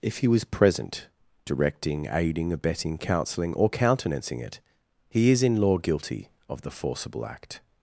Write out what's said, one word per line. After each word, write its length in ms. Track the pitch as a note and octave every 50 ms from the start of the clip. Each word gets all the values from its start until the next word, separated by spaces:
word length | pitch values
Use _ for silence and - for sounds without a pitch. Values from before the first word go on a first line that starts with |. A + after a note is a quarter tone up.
If 160 | - A2+ -
he 100 | - -
was 160 | A#2+ A#2 A2+ -
present, 640 | _ - - G#2 G2 F2 - G#1 G1+ - - - _ _ _ _ _ _ _ _
directing, 600 | - C#2+ C2 D2 C#2+ - _ - D#2 D2 D2 D2+ -
aiding, 400 | - D#2+ E2+ E2 D#2+ E2 E2 E2+
abetting, 460 | E2+ D2 - E2 E2 - - D#2+ D#2+
counselling, 560 | D#2 - - F#2+ E2+ C#2+ - - - E2+ E2+ -
or 160 | - G#2 G#2+
countenancing 680 | - - B2 A#2 C3 C3 - F2 D2 C2 - - B1+ A#1+
it, 200 | A#1 G#1 - - _ _ _ _ _ _ _ _ _ _
he 220 | - A2+ A#2 B2
is 120 | C3 A#2+
in 180 | B2+ B2 A2+ G#2+
law 160 | G#2 G2 F#2+ F2
guilty 500 | E2+ F2+ D#2+ D2 - - A#1+ G#1 G1+ _ _ _ _ -
of 120 | C#2+ -
the 100 | - -
forcible 560 | - - - C2+ A#1+ - - A#1+ A1 A#1+ A1+
act. 340 | G#1+ B1 - - _ - - _ _ _ _